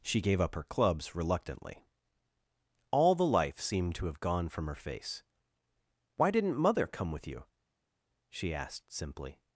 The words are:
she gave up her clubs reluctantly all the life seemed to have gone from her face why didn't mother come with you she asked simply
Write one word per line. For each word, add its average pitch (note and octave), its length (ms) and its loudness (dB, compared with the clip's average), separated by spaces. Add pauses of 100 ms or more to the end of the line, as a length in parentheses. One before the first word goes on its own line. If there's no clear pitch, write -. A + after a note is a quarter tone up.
she - 200 0
gave G2 200 4
up E2+ 140 0
her D#2+ 80 -4
clubs F2+ 520 0
reluctantly E2 720 -4 (1040)
all E3 240 6
the F3+ 100 2
life E2+ 340 2
seemed F2+ 360 0
to F#2 120 -4
have D2+ 120 -6
gone F2 300 0
from D#2+ 180 -6
her D2 80 -6
face - 480 -10 (920)
why F3 160 4
didn't G3 260 0
mother E3 300 2
come E2+ 240 -4
with D#2 160 -6
you B1+ 180 -10 (840)
she E2+ 260 -4
asked - 360 -8
simply C#2 500 -10 (140)